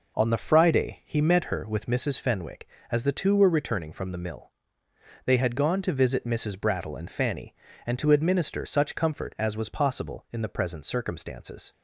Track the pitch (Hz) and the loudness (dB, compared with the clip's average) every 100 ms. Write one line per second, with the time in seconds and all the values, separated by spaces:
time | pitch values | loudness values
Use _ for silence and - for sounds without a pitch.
0 | _ - 113 113 - 156 170 117 62 - | _ 0 2 0 4 6 6 4 0 -8
1 | _ 147 151 175 - 80 107 107 - 120 | _ 0 4 2 2 -6 -2 -4 -2 -2
2 | - 107 131 98 78 50 - - - 117 | 0 -2 -2 -2 -4 -10 -18 -20 -4 -2
3 | 127 - 196 202 190 165 - 101 78 - | 0 0 2 6 6 4 0 -4 -4 -6
4 | 95 90 87 69 - _ _ _ _ _ | -6 -4 -6 -8 -14 _ _ _ _ _
5 | - - - 127 127 120 147 190 185 135 | -20 -8 0 2 2 0 0 0 -2 2
6 | 131 127 117 117 107 95 110 92 78 67 | 2 2 0 -2 -2 -2 0 0 -4 -8
7 | 87 - 127 82 58 _ - - - 123 | -8 -2 -2 -2 -8 _ -20 -10 -4 0
8 | 151 147 165 190 - 151 135 - 147 - | 4 4 4 2 0 -4 -2 0 0 0
9 | 160 151 139 - 110 107 110 - 143 - | -2 -2 -8 -2 -4 -2 -6 0 -2 0
10 | 73 64 _ 113 110 - 90 80 - 123 | -6 -8 _ -4 -4 -2 -4 -4 -4 -4
11 | - 85 - 60 - 62 - _ | -4 -6 -8 -10 -12 -14 -14 _